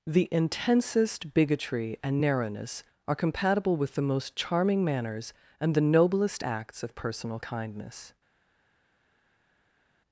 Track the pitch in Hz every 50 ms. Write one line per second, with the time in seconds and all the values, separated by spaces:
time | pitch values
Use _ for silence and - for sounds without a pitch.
0 | _ 160 151 180 175 - - 165 165 160 - - - 247 240 247 240 - - 226
1 | 220 214 - - - 151 - 160 156 143 151 139 - - 131 117 113 110 110 -
2 | - 139 139 139 147 147 139 127 120 107 104 107 110 117 - - - _ _ _
3 | _ - 151 - - 165 - - 196 185 202 208 196 190 175 151 143 135 - 156
4 | 143 139 135 135 - - _ - - - 175 170 185 202 202 196 185 160 139 127
5 | 117 113 110 110 113 - - _ _ - _ _ 147 160 151 156 151 151 156 160
6 | 170 180 196 196 202 202 - - - 131 113 110 110 - - - - 113 _ -
7 | - 117 113 - - 117 113 113 - - 123 117 110 110 104 104 104 120 - -
8 | - - _ _ _ _ _ _ _ _ _ _ _ _ _ _ _ _ _ _
9 | _ _ _ _ _ _ _ _ _ _ _ _ _ _ _ _ _ _ _ _
10 | _ _